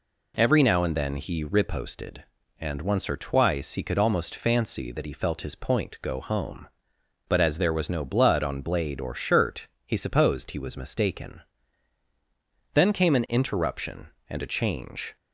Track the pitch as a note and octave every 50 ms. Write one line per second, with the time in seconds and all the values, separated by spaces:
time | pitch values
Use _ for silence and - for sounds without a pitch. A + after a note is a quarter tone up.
0 | _ _ _ _ _ _ _ - A2+ A#2+ D3+ D#3 C#3 A2+ F#2 F2 F2+ E2+ D#2 D#2
1 | C#2+ C#2 C#2 C#2 - - F2 D#2+ D2+ D2 F#2+ G#2 G2 - - C2 A#1 - - -
2 | G#1 - - - - _ _ _ _ _ _ _ D#2 D2+ D2 D2 D#2 F#2+ G2+ F#2+
3 | - - C#2+ - - - - C3 B2+ G2 D#2 C#2+ C2+ - - G2+ - - F#2+ G2+
4 | G#2 A2+ G#2 F2+ - - - - - A#2 A#2+ A#2+ A2+ - - - B1+ A#1+ A#1+ C#2
5 | D2 D2+ C#2+ - - F2 D#2+ - - D#2 - _ - - C3 A2+ - - - -
6 | - D2+ C2+ C2 - - G#2+ G#2 E2+ - - - - - _ _ _ _ _ _
7 | _ _ _ _ _ _ F2+ F2 E2+ D#2+ D#2 D#2+ F2+ E2 D#2+ D#2+ D2+ - F2 D#2+
8 | C#2+ C2+ F2+ A2+ B2+ A#2 E2 D2 D2 C#2+ C#2 C#2 C2+ D#2+ F2+ F2 E2 D2+ C#2 C2
9 | C2 B1+ - - - - F3 D#3 F2 A#1 - - - _ _ _ _ _ A2+ G2+
10 | - G2+ - C#3+ D#3 G#2+ C#2+ B1+ - - - D2 C2+ C2 - - C2 - - -
11 | G#2+ G2 - - - - - - - _ _ _ _ _ _ _ _ _ _ _
12 | _ _ _ _ _ _ _ _ _ _ _ _ _ _ _ C#3+ F3 G#3 G3+ -
13 | F#3 F3 D3 B2 A#2 - A#2 B2 C3 - - F#2 E2 C#2 C2 - - - - -
14 | D#2 - _ _ _ _ D#2+ D2+ C#2+ - - - A#2+ G#2+ E2+ C2 A1 G1+ - -
15 | - - - _ _ _